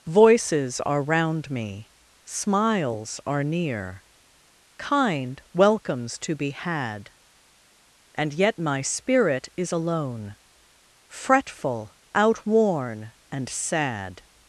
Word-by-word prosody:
Voices 165 - +6
are 145 0 0
round 160 0 0
me; 110 -4 -8 0.3
smiles 195 - -1
are 140 +1 -1
near; 130 - -4 0.7
Kind 155 - 0
welcomes 175 - +2
to 165 - -4
be 145 -1 -3
had; 135 - -6 1.0
And 150 0 -2
yet 200 +8 +2
my 145 -5 -2
spirit 235 - +1
is 180 -1 -4
alone, 145 -12 -4 0.7
Fretful, 125 - 0 0.2
outworn, 200 - +2 0.2
and 135 -4 -7
sad. 120 - -3
150 Hz, 90 wpm, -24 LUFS, 125-185 Hz, 1.0 s, Voices